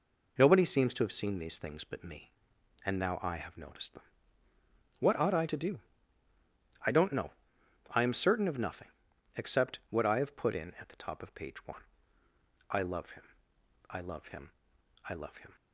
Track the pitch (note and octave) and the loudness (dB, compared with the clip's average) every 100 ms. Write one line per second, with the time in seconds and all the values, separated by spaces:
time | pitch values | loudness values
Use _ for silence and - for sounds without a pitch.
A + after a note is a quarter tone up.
0 | _ _ _ - C#3 F#3+ F3 C#3 B2+ - | _ _ _ 6 8 8 6 4 2 2
1 | A2 - G2+ G2 E2 - D#2+ D2+ - - | 0 2 -2 -2 -4 -6 -8 -10 -12 -12
2 | E2+ D#2 - _ _ _ _ - - F#2+ | -10 -14 -16 _ _ _ _ -8 -4 0
3 | F#2 F2+ F#2 E2+ F2+ - D2+ - - - | -2 -2 -4 -4 -10 -14 -16 -10 -10 -12
4 | - _ _ _ _ _ _ _ _ _ | -20 _ _ _ _ _ _ _ _ _
5 | F3 A3 E3+ F#3 E3 C#3+ E3 D3 _ _ | 2 4 2 2 0 -2 -2 -6 _ _
6 | _ _ _ _ _ _ _ - - C#3 | _ _ _ _ _ _ _ -6 0 2
7 | G3 C3 E2+ - _ _ _ _ - A#2 | 2 0 -4 -12 _ _ _ _ -4 0
8 | B2 A#2+ F3+ A3 G3 C3 G2 - - _ | 2 4 4 4 0 0 -4 -4 -20 _
9 | _ _ _ - - - B2+ - _ A2+ | _ _ _ -8 0 2 2 -4 _ 0
10 | G#2+ A2+ C#3 - A#2 F2 E2 - - - | 2 2 0 -2 -2 -2 -8 -14 -20 -12
11 | - E2 - - C#2+ - - - - _ | -10 -10 -12 -10 -10 -10 -14 -16 -16 _
12 | _ _ _ _ _ _ _ G2+ F#2 F2+ | _ _ _ _ _ _ _ -2 -2 -4
13 | - - - _ _ _ _ _ - F#2+ | -8 -20 -20 _ _ _ _ _ -12 -10
14 | F2 D#2+ - D2+ C#2 _ _ _ _ _ | -8 -10 -12 -16 -16 _ _ _ _ _
15 | - F2 C#2+ - - - _ | -12 -10 -10 -14 -20 -20 _